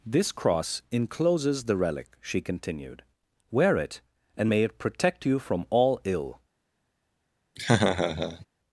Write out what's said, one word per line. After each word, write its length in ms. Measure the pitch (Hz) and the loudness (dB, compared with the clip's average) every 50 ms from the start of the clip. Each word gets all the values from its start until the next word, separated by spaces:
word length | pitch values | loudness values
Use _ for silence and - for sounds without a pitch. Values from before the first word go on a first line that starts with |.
| _ | _
"This 260 | 113 117 160 202 - | 2 0 2 2 0
cross 500 | - - - 110 85 82 82 - - - _ _ | -6 0 2 2 2 2 0 -4 -8 -10 _ _
encloses 720 | - 120 120 - - - 160 170 175 165 139 143 143 135 120 | -2 -2 -2 -2 -2 0 2 2 2 2 0 0 -2 -2 0
the 120 | 113 104 | 0 2
relic," 400 | 92 90 85 76 67 62 - _ _ | 2 2 0 0 -4 -10 -14 _ _
she 220 | - - - 95 | -10 -4 -4 -4
continued; 600 | - - 90 87 - - 80 76 69 64 62 - _ _ _ _ _ _ _ _ _ _ | -2 -2 -6 -6 -6 -8 -8 -8 -10 -12 -14 -18 _ _ _ _ _ _ _ _ _ _
"wear 260 | 113 127 170 196 156 | 2 2 4 4 4
it, 240 | 87 73 - - - _ _ _ _ _ _ _ | 2 -2 -4 -8 -16 _ _ _ _ _ _ _
and 140 | - 107 | 0 2
may 160 | 110 107 107 110 | 2 4 2 2
it 160 | 107 - _ | 0 -2 _
protect 460 | - 110 - - - 180 175 _ - | -6 -6 -2 0 0 0 0 _ -2
you 140 | 139 135 135 | -2 -2 -2
from 260 | - - 98 87 87 _ | 0 -2 -2 -2 -2 _
all 300 | 113 120 123 131 131 - _ | 2 4 4 4 2 -2 _
ill!" 340 | 95 92 82 71 65 - _ _ _ _ _ _ _ _ _ _ _ _ _ _ _ _ _ _ _ _ _ _ _ _ - - - 120 101 104 95 90 87 87 85 80 80 82 82 82 - - _ _ _ _ _ | -4 -2 -2 -4 -6 -10 _ _ _ _ _ _ _ _ _ _ _ _ _ _ _ _ _ _ _ _ _ _ _ _ -12 2 2 4 4 4 2 2 0 -2 -2 -2 -4 -6 -6 -8 -14 -20 _ _ _ _ _